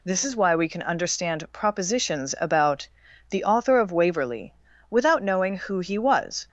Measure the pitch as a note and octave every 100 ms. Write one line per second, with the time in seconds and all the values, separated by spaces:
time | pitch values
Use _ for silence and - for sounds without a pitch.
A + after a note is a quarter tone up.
0 | F#3 F#3 C#4 A#3+ F#3 E3 E3 F3 - E3+
1 | F3 - F3 D#3+ - - G#3+ G#3 F3+ B3
2 | - D#3 C#3 - D#3+ D#3+ D3 C#3+ - _
3 | - - _ G3 - A3+ B3 B3+ G3+ E3+
4 | F3 E3 B2+ A#2 - _ _ _ _ A3+
5 | D4+ E4 G3 F#3+ F#3+ G3 - G3 F3+ G3+
6 | B3+ G3 - - -